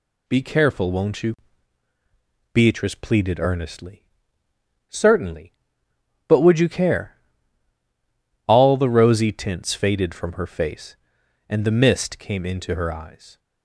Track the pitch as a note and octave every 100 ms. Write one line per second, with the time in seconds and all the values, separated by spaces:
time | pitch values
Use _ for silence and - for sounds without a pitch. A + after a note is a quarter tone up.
0 | _ _ _ B2+ C3+ D#3 D3 - F2+ F#2
1 | G2+ G#2 A2+ A2+ _ _ _ _ _ _
2 | _ _ _ _ _ A#2 A2+ - G2+ -
3 | - A2 F#2 E2+ F2 F2+ E2 - F2 G2+
4 | _ _ _ _ _ _ _ _ _ -
5 | G#3+ A3+ F#2+ D#2 - _ _ _ _ _
6 | _ _ _ D3+ E3+ D#3+ E3 - F3+ F#2+
7 | G2+ _ _ _ _ _ _ _ _ _
8 | _ _ _ _ - A2+ C3+ C3+ C3 A#2
9 | A#2 A2 A2 - G#2+ E2+ - - G2+ G2+
10 | F2+ - F2 F2+ E2+ - D#2 - - _
11 | _ _ _ _ _ A2 G#2 A2+ B2+ -
12 | - - - G2+ F2+ F#2 - F2 E2+ D#2+
13 | D#2+ - - _ _ _